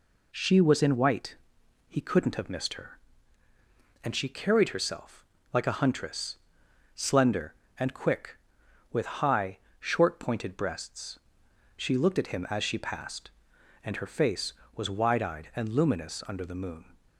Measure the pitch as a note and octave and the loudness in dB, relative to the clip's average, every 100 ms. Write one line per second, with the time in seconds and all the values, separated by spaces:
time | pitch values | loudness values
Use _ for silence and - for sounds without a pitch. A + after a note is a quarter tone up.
0 | _ _ _ - - F#3 E3 D3 C#3+ B2 | _ _ _ -6 4 6 8 6 4 4
1 | C3+ A#2 - - _ _ _ _ _ D3 | 2 2 -6 -18 _ _ _ _ _ -8
2 | - F#3 B2 - F#2+ F2 - - - - | 2 2 2 -4 -6 -6 -6 -8 -14 -20
3 | _ _ _ _ _ _ _ _ _ _ | _ _ _ _ _ _ _ _ _ _
4 | A#2 - C3+ - F#3+ A3 F#3 F#2+ - - | -6 -6 -6 -4 2 4 4 0 -6 -6
5 | - - _ _ _ B2 B2 G#2+ C3+ - | -12 -20 _ _ _ 0 0 2 2 2
6 | - - - - _ _ _ _ _ - | -6 -8 -10 -12 _ _ _ _ _ -8
7 | - C3+ B2+ F#2+ D2+ _ _ - C3 - | 4 6 6 2 -4 _ _ -6 -6 -2
8 | - C3 - - _ _ _ _ _ A#2+ | -2 -2 -6 -20 _ _ _ _ _ -6
9 | - - D3 A#2 F#2+ F#2+ _ _ - - | -4 -2 2 2 0 -8 _ _ -4 4
10 | E3+ - - A#2 G2+ - F#2+ D#2+ - - | 4 2 -4 -4 -4 -4 -4 -4 -12 -14
11 | - - _ _ _ _ _ - - B2+ | -16 -16 _ _ _ _ _ -10 -2 2
12 | E3+ F#3 - F#2+ F2+ G#2+ - A2 - - | 2 0 -2 -6 -4 -4 -2 -4 -6 -8
13 | - - - _ _ _ - - - G2+ | -10 -14 -16 _ _ _ -20 -12 -8 -8
14 | - - C#3 F#2 - - - - G2 G2+ | -8 0 0 0 -8 -10 -16 -8 -6 0
15 | A#2 A#2+ F#2+ D#2 D#2+ - A2 A#2+ D#3+ F2+ | 2 2 0 -6 -10 -6 -2 2 2 2
16 | D#2+ - - F#2+ F2 F2+ F#2 E2 - - | -4 -10 -8 -8 -8 -6 -8 -10 -18 -20
17 | _ | _